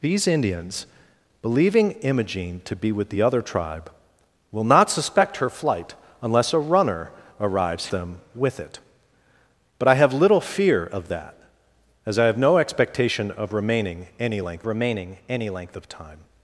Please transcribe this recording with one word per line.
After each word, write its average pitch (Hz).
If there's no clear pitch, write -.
These 185
Indians, 95
believing 190
Imogene 95
to 101
be 110
with 101
the 101
other 120
tribe, 80
will 107
not 151
suspect -
her 127
flight 104
unless 117
a 165
runner 147
arrives 95
them 87
with 127
it; 76
but 127
I 131
have 135
little 180
fear 160
of 87
that, 80
as 104
I 117
have 113
no 143
expectation 120
of 104
remaining 101
any 110
length 87
remaining 107
any 117
length 90
of 95
time." 78